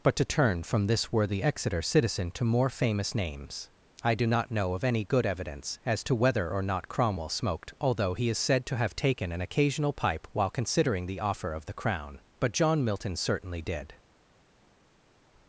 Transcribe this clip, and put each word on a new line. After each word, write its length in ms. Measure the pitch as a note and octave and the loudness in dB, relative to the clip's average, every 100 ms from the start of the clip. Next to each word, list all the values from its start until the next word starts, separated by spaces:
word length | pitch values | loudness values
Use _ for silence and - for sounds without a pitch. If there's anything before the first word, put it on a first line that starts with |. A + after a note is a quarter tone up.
But 120 | C#3+ | 4
to 100 | - | 2
turn 380 | C3+ - B2+ F2 | 0 4 4 2
from 240 | - G#2+ G2+ | 0 0 2
this 240 | A2+ - | 2 2
worthy 320 | A2+ G2+ G2 | 0 2 2
Exeter 400 | C#3 - - F2 | 0 0 -2 -2
citizen 480 | - D#3+ A#2 - F2 | 2 2 2 -2 -4
to 120 | - | -2
more 280 | A#2 A#2 C3 | 2 2 2
famous 420 | - A#2+ G#2 G2 | 0 0 0 -2
names: 560 | A#2 E2+ C#2+ C2+ - - _ _ - | -2 -4 -6 -12 -12 -14 _ _ -4
I 140 | A#2+ | -2
do 100 | A2+ | 2
not 240 | A#2 A#2 A2+ | 2 2 0
know 240 | G#2+ F#2 | 0 0
of 100 | F#2 | 0
any 200 | C3 A#2 | 0 0
good 240 | G#2 C3 A2 | 2 2 2
evidence 500 | F2+ F2 C#2+ - - | -2 -6 -8 -10 -6
as 180 | - - | -2 -2
to 100 | - | 0
whether 340 | A#2+ B2+ A#2 E2+ | 2 4 2 0
or 140 | G2 | -2
not 240 | F#2+ F#2 - | 0 -2 -2
Cromwell 420 | - A#2 F#2 D#2 | 0 0 0 -4
smoked, 460 | - G#2+ E2 - - | -2 -2 -2 -6 -2
although 360 | C3+ A#2 G#2+ | 0 2 0
he 140 | A2 A#2+ | 2 0
is 100 | A2 | 0
said 260 | - C3 - | 2 0 0
to 100 | A#2 | -2
have 180 | A2+ | -2
taken 360 | - C#3 C3 F2+ | 0 0 0 -2
an 100 | E2+ | -4
occasional 520 | F2+ - D3 C3+ D3 | -2 2 2 2 -2
pipe 340 | - G2+ D#2+ - | 0 -2 -2 -6
while 160 | A2+ F#2+ | -2 -2
considering 560 | - A2+ - D3 F#2+ | 0 0 2 2 0
the 140 | F2+ F#2+ | -2 -2
offer 340 | G#2 F#2+ F2+ | -2 -2 -4
of 140 | D#2 - | -6 -8
the 100 | - | -4
crown, 420 | A#2+ F2+ D2 C#2+ _ _ | -2 -2 -6 -14 _ _
but 120 | B2 | -2
John 320 | - D#3 D#3+ | 2 2 4
Milton 320 | A#2+ G2+ G2 | 2 0 -4
certainly 460 | F2 - G2+ F#2+ E2+ | -4 -2 -2 -2 -6
did. 320 | D#2+ D#2 C2+ - _ _ _ _ _ _ _ _ _ _ _ _ _ _ | -4 -6 -6 -18 _ _ _ _ _ _ _ _ _ _ _ _ _ _